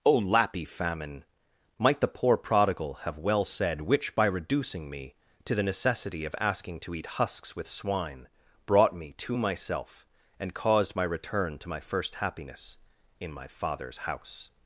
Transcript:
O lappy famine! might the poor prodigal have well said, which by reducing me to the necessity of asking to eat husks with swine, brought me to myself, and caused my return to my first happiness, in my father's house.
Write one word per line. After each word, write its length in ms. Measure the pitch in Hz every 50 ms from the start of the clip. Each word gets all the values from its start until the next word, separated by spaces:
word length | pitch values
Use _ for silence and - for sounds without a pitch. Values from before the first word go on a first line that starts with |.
| _
O 140 | 143 156
lappy 480 | 123 104 90 104 117 113 - - 90 78
famine! 600 | - - - 87 85 85 80 76 73 71 69 - _ _ _ _ _ _ _ _ _ _
might 240 | _ 107 131 147 -
the 60 | -
poor 280 | - - - - 127 117
prodigal 600 | - - - 113 104 104 98 90 - 80 71 69 - -
have 160 | 85 76 76
well 240 | 80 101 107 104 95
said, 380 | - - - 101 87 80 76
which 340 | 78 87 135 143 - - _
by 100 | - 107
reducing 640 | 104 92 90 82 - 139 147 131 - - 87 76 71
me 240 | 71 69 65 65 _ _ _ _ _ _ _
to 80 | - 123
the 80 | 104
necessity 640 | 101 98 95 - - 131 120 - - 101 92 80 78
of 80 | 76 - -
asking 400 | 107 107 95 - - - 85 82
to 160 | - - 85
eat 100 | 76 -
husks 500 | - - - 120 - - - - - -
with 120 | 85 82
swine, 600 | - - - - 101 98 95 85 82 67 64 - - _ _ _ _ _ _ _
brought 300 | - 101 101 110 - -
me 180 | 87 80 73 -
to 200 | - - - 123
myself, 720 | 123 113 101 92 - - - 87 71 62 - - - - _ _ _ _ _ _ _
and 160 | 98 92 -
caused 400 | - - 113 110 107 101 - -
my 80 | 95 90
return 560 | 87 85 80 - - - 104 92 82 76 71
to 100 | - 90
my 100 | 82 76
first 360 | - - - 92 87 - -
happiness, 600 | - 104 92 - - 76 67 - - - - - _ - _ _ _ _ _ _ _
in 120 | 92 82
my 160 | 73 67 65
father's 600 | - - - - 80 73 - 67 62 - - - -
house. 400 | 76 - - - - - - - _ _ _